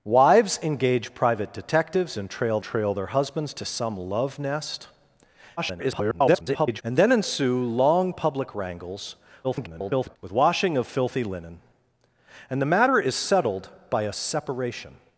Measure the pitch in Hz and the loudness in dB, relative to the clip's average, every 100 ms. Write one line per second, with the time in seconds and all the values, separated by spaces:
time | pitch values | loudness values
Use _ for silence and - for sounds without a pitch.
0 | 104 120 139 208 202 - 160 139 127 127 | 4 6 8 8 4 -2 -2 0 2 2
1 | 113 - 123 113 101 - - 160 160 185 | -2 0 0 2 -4 -8 0 0 2 -2
2 | 175 110 98 - 117 107 - 113 104 101 | -2 -6 -8 -4 0 -2 -2 -2 -2 -2
3 | 95 135 139 160 147 - 101 - 117 98 | -2 -2 -2 -6 -8 -8 -10 -6 -6 -6
4 | 90 104 135 139 139 151 - - - _ | -4 -2 -4 -4 -6 -6 -8 -12 -14 _
5 | _ _ _ _ - - 170 87 135 - | _ _ _ _ -14 -8 -8 -4 -4 -2
6 | 104 85 135 180 165 139 147 110 113 127 | -2 2 4 4 2 0 0 0 -2 2
7 | 220 247 190 - 131 123 123 117 135 175 | 4 4 2 0 0 2 0 2 4 4
8 | 185 175 156 135 131 104 92 87 90 98 | 0 0 -2 -2 -6 -6 -6 -6 -10 -10
9 | - - _ - 131 127 113 160 98 135 | -12 -16 _ -6 -4 -4 -8 -8 -4 -2
10 | 127 _ 90 101 156 175 190 143 113 139 | -4 _ -4 2 2 2 0 0 -2 -2
11 | 123 131 110 90 85 85 _ _ _ _ | 0 -2 -4 -8 -12 -18 _ _ _ _
12 | _ _ _ - - 131 139 180 254 254 | _ _ _ -20 -6 -2 2 4 4 4
13 | 131 - - 196 127 95 - - _ 120 | 2 -2 2 2 2 -4 -10 -20 _ -2
14 | 107 - - 156 - 127 123 - 82 65 | -2 -4 -6 -4 -4 -4 -4 -6 -14 -20
15 | _ | _